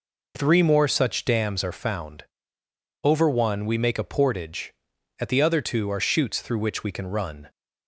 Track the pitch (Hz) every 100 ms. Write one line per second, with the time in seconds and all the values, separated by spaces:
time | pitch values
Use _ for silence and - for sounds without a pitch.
0 | _ _ _ - 143 175 170 151 147 -
1 | 127 - - 117 107 98 92 - 117 95
2 | 78 76 - _ _ _ _ _ _ _
3 | 143 151 160 120 113 101 104 113 120 117
4 | 101 - 139 98 80 82 - _ _ _
5 | _ _ 120 131 156 160 - 117 101 101
6 | - - 127 - - 113 107 - 104 -
7 | 92 104 90 76 73 _ _ _